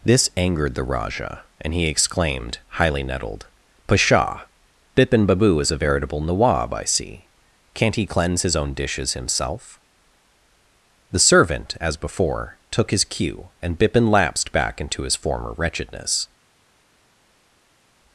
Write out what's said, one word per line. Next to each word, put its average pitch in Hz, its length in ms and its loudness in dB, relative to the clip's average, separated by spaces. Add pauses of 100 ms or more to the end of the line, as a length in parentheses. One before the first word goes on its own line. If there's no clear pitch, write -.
This 117 320 4
angered 82 380 0
the 67 100 -4
Raja, 55 600 -6 (160)
and 78 160 -4
he 85 100 2
exclaimed, 69 720 -2 (120)
highly 73 340 0
nettled: 62 420 -8 (400)
'Pshaw! - 600 2 (500)
Bipin 117 320 6
Babu 95 320 4
is 69 100 0
a 78 80 -2
veritable 71 440 0
Nawab, 85 520 0
I 53 120 -8
see! - 440 -6 (460)
Can't 113 200 0
he 101 120 -2
cleanse 87 340 0
his 85 140 0
own 71 180 -2
dishes 69 400 -6
himself?' - 640 -6 (1300)
The 98 80 -2
servant, 85 600 4
as 80 180 -2
before, 67 600 -4 (140)
took - 180 0
his 104 140 2
cue, - 460 -4 (120)
and 87 160 -4
Bipin 113 320 4
lapsed 98 420 2
back 64 300 -2
into 71 220 -6
his 65 120 -2
former 58 380 -4
wretchedness. - 760 -4 (1900)